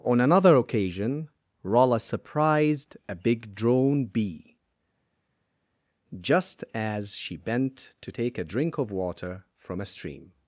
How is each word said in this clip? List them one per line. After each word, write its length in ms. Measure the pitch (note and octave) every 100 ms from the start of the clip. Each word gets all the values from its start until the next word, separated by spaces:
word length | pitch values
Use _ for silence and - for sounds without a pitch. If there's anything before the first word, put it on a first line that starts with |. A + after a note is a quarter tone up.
On 160 | A#2 B2
another 360 | B2+ F3+ F#3
occasion 720 | C#3 A#2 A2+ F#2+ F2+ G#2+ D3 D3+ _ _ _
Rolla 380 | F2+ A#2 B2+ A2+
surprised 960 | - - - D3+ D#3 D3+ D3+ D3 - - -
a 60 |
big 380 | F2+ A2+ A#2 A2
drone 520 | G2 A#2 B2+ C3+ C#3+
bee, 520 | A#2 A#2 G#2 D#2 - _ _ _ _ _ _ _ _ _ _ _ _ _ _ _ _ F#2+
just 460 | F2+ E3+ - - -
as 420 | A2+ A2 G#2+ G2+
she 220 | - - E2
bent 600 | G2 B2 C3 C3 - _
to 100 | -
take 300 | - A#2+ A#2+
a 60 |
drink 340 | E2 G#2 E3 D#3
of 140 | A#2
water 520 | G2 F2+ F2 F2+ F#2 _ _
from 240 | - F#2
a 60 | -
stream. 480 | - F2 C#2 F#2 _